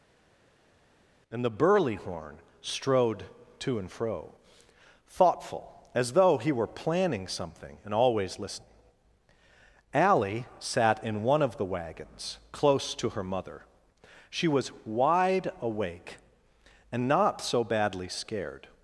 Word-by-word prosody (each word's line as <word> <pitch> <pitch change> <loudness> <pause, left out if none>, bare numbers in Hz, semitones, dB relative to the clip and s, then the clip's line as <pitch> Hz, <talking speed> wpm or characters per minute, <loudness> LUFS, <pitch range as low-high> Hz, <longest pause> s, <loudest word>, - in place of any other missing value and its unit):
And 115 +2 -6
the 120 - 0
burly 135 - +4
Horn 80 -5 -11 0.2
strode 120 -7 +1 0.3
to 130 -5 -2
and 90 -3 -10
fro, 115 -1 -6 0.7
thoughtful, - - 0
as 120 0 0
though 185 -5 +7
he 155 +3 0
were 120 -6 0
planning 160 - -1
something, 85 -5 -9
and 105 0 -5
always 110 -6 +2
listening. - - -10 1.2
Allie 110 +6 +4
sat 110 -3 +2
in 110 -2 -4
one 140 +5 +4
of 140 -4 +1
the - - -2
wagons 85 -4 -8
close 140 0 +2
to 125 -5 -3
her 105 -4 -6
mother. 95 -1 -8 0.6
She 170 - 0
was 135 -5 0
wide 175 +11 +3
awake 105 -7 -5 0.7
and 125 +2 -2
not 200 +6 +4
so 120 - +1
badly 105 -5 -1
scared. - - -7
115 Hz, 120 wpm, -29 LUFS, 95-140 Hz, 1.2 s, though